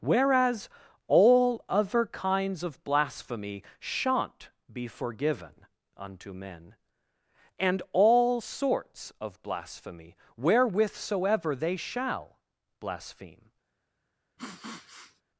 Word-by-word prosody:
'Whereas 255 -3 +3 0.4
all 245 +2 +6
other 210 +4 +2
kinds 190 -3 -2
of 170 -6 -7
blasphemy 120 -8 -2 0.2
shan't - - -2 0.2
be 120 -1 -7
forgiven 120 - -5 0.3
unto 95 0 -13
men, 95 -3 -14 0.8
and 185 0 +1
all 240 +5 +5
sorts 265 +3 -4
of - - -10
blasphemy 85 -1 -10 0.2
wherewith 215 - +3
soever 195 -6 -1
they 165 +7 -2
shall 250 +8 -6 0.4
blaspheme. - - -11
185 Hz, 80 wpm, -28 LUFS, -, 0.8 s, all